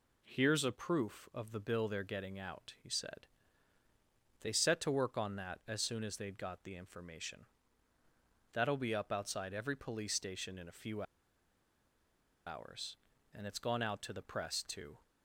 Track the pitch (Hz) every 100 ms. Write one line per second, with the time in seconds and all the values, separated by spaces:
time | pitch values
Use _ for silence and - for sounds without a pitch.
0 | _ _ - - 135 156 131 - - 170
1 | 107 - - 123 110 113 101 113 110 101
2 | 98 101 95 95 92 78 - - 131 -
3 | - - - _ _ _ _ _ _ _
4 | _ _ _ _ 113 107 - 165 156 139
5 | 127 - 104 98 92 - - 110 - 113
6 | 110 - 101 95 95 90 95 90 92 -
7 | 87 80 - - - _ _ _ _ _
8 | _ _ _ _ _ 117 120 143 120 107
9 | - 101 104 104 95 101 120 135 - 110
10 | 107 - 98 92 - 92 85 - 113 107
11 | 95 _ _ _ _ _ _ _ _ _
12 | _ _ _ _ - 71 - - - -
13 | _ _ _ - 101 - 120 120 113 104
14 | - 98 - 107 82 - - - 73 -
15 | _ _